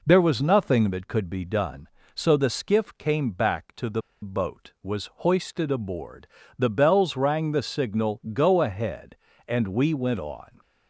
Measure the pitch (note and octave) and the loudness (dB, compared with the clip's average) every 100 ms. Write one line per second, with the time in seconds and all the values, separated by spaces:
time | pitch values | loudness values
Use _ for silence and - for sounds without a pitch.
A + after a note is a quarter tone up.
0 | - F#3 E3+ A#2 D3 G3+ - B2 G#2+ F#2 | 6 6 6 2 4 2 4 2 2 0
1 | - A#2 F2+ F#2+ F2+ G#2 F2 C2+ D2 _ | -2 -4 -2 -6 -2 -2 -2 -6 -18 _
2 | _ - E3+ D3 C3+ - - G#3 G#3+ - | _ -4 2 2 2 -2 0 0 0 -8
3 | D#3 D3+ C3 F2+ G#2+ E2+ - - A#2 G#2+ | -4 -2 -2 0 0 0 -8 -8 -4 -4
4 | - _ G2+ G2 E2+ - - _ F#2+ G#2 | -8 _ -6 -4 -4 -6 -20 _ -8 -6
5 | - _ F3 F#3 - - D3+ C3+ F#2+ F2 | -8 _ 0 0 -2 -6 -2 -2 -4 -8
6 | B1+ B1+ - - - - B2 G#2 D3 G3 | -10 -16 -20 -20 -20 -2 -2 4 4 4
7 | F3 C3 C#3 D#3 D#3 D3 - - B2 G#2+ | 2 0 0 0 0 -2 -4 -4 -2 0
8 | A2 G#2 A2+ G#2+ D#3+ F#3 C3 F#2+ A2+ D2+ | -2 -4 -8 0 2 2 0 -2 -6 -6
9 | - - _ _ - A#2+ G2 G2+ D3+ D3+ | -14 -20 _ _ -6 -2 -2 0 0 0
10 | B2 A2 D2+ B1 - _ _ _ | -2 -4 -6 -10 -16 _ _ _